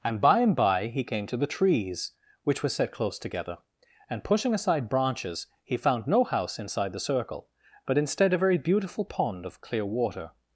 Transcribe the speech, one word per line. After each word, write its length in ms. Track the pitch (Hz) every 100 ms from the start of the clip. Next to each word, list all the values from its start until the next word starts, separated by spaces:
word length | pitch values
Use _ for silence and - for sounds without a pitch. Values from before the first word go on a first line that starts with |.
And 160 | 117 110
by 200 | 139 214
and 160 | 240
by 320 | 139 104 92 110
he 160 | 123
came 240 | 123 110 101
to 100 | 123
the 100 | 139
trees, 640 | - 190 139 95 87 - _ _ _
which 200 | - 139
were 60 | 143
set 220 | - 123
close 280 | - 107 -
together, 380 | 98 90 87 87 _ _ _ _ _
and 140 | 113
pushing 300 | - 214 254
aside 360 | 214 - 160 113
branches 580 | 131 131 127 92 85 - _
he 140 | _ 120
found 300 | 143 120 107
no 160 | 214
house 340 | 247 113 92 -
inside 360 | 101 - 98
the 60 | 98
circle, 480 | - 131 113 71 _ _ _ -
but 120 | - 135
instead 360 | 147 - 196
a 40 | 175
very 200 | 190 180
beautiful 480 | 151 202 196 -
pond 400 | 202 - 135 90
of 160 | 90 -
clear 240 | - 117
water. 460 | 101 117 113 92 82 _ _